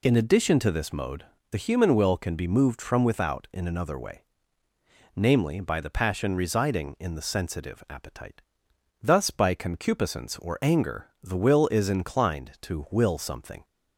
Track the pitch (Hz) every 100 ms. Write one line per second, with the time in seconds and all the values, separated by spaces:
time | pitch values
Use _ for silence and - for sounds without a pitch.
0 | 135 120 113 - - 143 113 80 76 73
1 | 64 69 - _ _ 104 - 240 214 110
2 | 98 90 95 82 87 110 135 117 - 123
3 | 123 110 82 67 - - 87 85 80 67
4 | 55 50 _ _ _ _ _ _ _ _
5 | _ - 110 139 78 87 87 80 76 -
6 | 113 95 104 92 87 113 147 101 71 -
7 | 90 78 - 101 87 - 65 - - 69
8 | - - 50 - _ _ _ _ _ _
9 | 107 185 - - 98 90 - 85 - 220
10 | 95 - 62 - 85 - 139 165 80 53
11 | - _ 90 92 117 147 156 110 101 95
12 | 87 - 110 76 64 - - 80 69 104
13 | 110 78 - 64 - - _ _ _